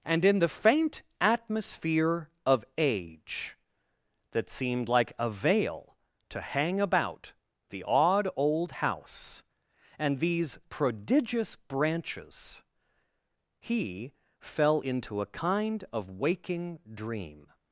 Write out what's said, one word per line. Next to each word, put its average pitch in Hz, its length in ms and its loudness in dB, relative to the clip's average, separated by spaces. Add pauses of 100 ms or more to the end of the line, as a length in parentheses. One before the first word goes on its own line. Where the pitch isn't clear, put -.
And 165 220 2
in 202 140 6
the 170 80 4
faint 302 560 2 (180)
atmosphere 165 1080 0 (160)
of 127 180 6 (140)
age 95 800 -4 (760)
that 113 180 0
seemed 123 400 -2
like 120 300 4
a 117 120 0
veil 107 640 0 (340)
to - 100 -6
hang 165 400 -2
about 165 520 0 (360)
the 95 180 -10
odd 170 500 4
old 151 360 0
house - 720 -6 (560)
and 143 200 0
these 170 400 -2 (120)
prodigious 208 840 0
branches, 143 1040 -6 (960)
he 123 540 -6 (280)
fell 151 400 2
into 127 420 -4
a 101 60 -2
kind 208 680 -4
of 104 160 -4
waking 170 680 -4 (160)
dream. 98 580 -8 (200)